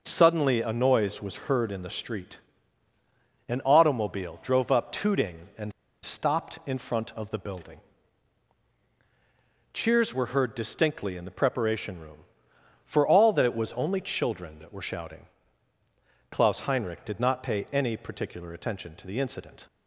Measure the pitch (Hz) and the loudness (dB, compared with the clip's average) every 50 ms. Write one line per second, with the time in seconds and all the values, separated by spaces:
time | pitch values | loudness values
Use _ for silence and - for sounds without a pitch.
0 | _ - - - 165 165 170 165 147 135 127 113 110 117 110 117 123 135 131 117 | _ -4 4 6 6 6 6 6 2 4 4 2 2 0 0 2 4 4 4 4
1 | 107 98 - - 107 98 - - - - 139 123 117 104 101 92 90 87 - - | 4 0 -2 -6 -8 -8 -8 -8 -2 0 0 0 0 -2 -4 -6 -6 -8 -8 -8
2 | - - 117 101 90 - - - _ _ _ _ _ _ _ _ _ _ _ _ | -6 -6 -8 -8 -8 -12 -18 -20 _ _ _ _ _ _ _ _ _ _ _ _
3 | _ _ _ _ _ _ _ _ _ - 120 131 - 135 143 160 165 156 131 117 | _ _ _ _ _ _ _ _ _ -6 -6 -2 4 6 8 8 8 6 4 2
4 | 107 98 90 98 92 85 82 85 - - 131 131 123 - 139 120 - - - - | -2 -2 -2 -4 -6 -6 -8 -10 -2 2 2 2 4 4 2 2 2 -2 -8 -2
5 | - 208 202 151 117 90 82 82 85 95 _ - 107 107 - _ _ _ _ _ | 0 0 2 2 0 -2 -4 -14 -18 -18 _ -8 -8 -8 -8 _ _ _ _ _
6 | - - - - - 147 147 165 - - - - - 143 131 131 - - 123 113 | -8 -8 -8 -2 0 0 0 0 -4 -6 -16 -12 -6 -6 -6 -6 -4 -2 -2 -2
7 | 110 - - 117 110 101 - 101 - 104 95 90 - - 78 - _ _ _ _ | -2 -4 -8 -8 -6 -6 -6 -6 -6 -8 -10 -10 -12 -16 -18 -20 _ _ _ _
8 | _ _ _ _ _ _ _ _ _ _ _ _ _ _ _ _ _ _ _ _ | _ _ _ _ _ _ _ _ _ _ _ _ _ _ _ _ _ _ _ _
9 | _ _ _ _ _ _ _ _ _ _ _ _ _ _ - - - 226 233 233 | _ _ _ _ _ _ _ _ _ _ _ _ _ _ -10 -2 2 2 4 4
10 | 226 226 131 131 123 113 - 139 131 120 - - 110 - - - 160 156 151 - | 2 2 0 -2 -2 0 2 0 0 0 -2 -4 -6 -6 2 2 2 2 2 -2
11 | - 98 90 90 87 90 - - 131 127 - 131 117 110 110 107 - - 92 85 | -4 -4 -4 -4 -8 -10 0 2 2 2 2 2 0 2 0 0 -4 -8 -10 -10
12 | 80 78 76 78 - _ _ _ _ _ _ _ _ _ _ _ _ _ - 151 | -12 -16 -16 -20 -20 _ _ _ _ _ _ _ _ _ _ _ _ _ 2 2
13 | 143 143 165 196 220 226 196 151 131 123 101 113 113 113 - 127 135 175 190 190 | 4 6 8 8 8 6 6 4 4 4 2 0 -2 -2 -2 -2 -2 -2 -2 -4
14 | 185 - - - 151 123 107 - 90 80 76 78 82 85 107 98 90 - - 90 | -4 -4 -2 -2 0 -2 -2 -4 -8 -12 -12 -16 -16 -12 -12 -10 -8 -6 -6 -6
15 | 82 80 78 78 - _ _ _ _ _ _ _ _ _ _ _ _ _ _ _ | -6 -10 -12 -16 -20 _ _ _ _ _ _ _ _ _ _ _ _ _ _ _
16 | _ _ _ _ _ _ - - 123 107 98 - - - 135 127 107 90 85 - | _ _ _ _ _ _ 0 4 4 4 4 0 -2 -2 -2 0 -2 -4 -8 -8
17 | - - 104 98 120 127 131 - - - 110 101 98 - - 139 135 120 113 - | -8 -8 -4 0 0 0 0 0 -2 -4 -2 -4 -4 -2 -2 0 0 0 -2 -4
18 | - - 107 - 110 - - 90 87 85 85 - - 123 104 98 - 82 82 - | -8 -12 -6 -6 -6 -6 -6 -10 -10 -10 -10 -6 -6 -6 -6 -6 -8 -12 -14 -12
19 | - 92 98 120 139 123 - - - - - - - _ _ _ _ | -10 -6 -4 -4 -4 -4 -4 -10 -10 -12 -18 -20 -20 _ _ _ _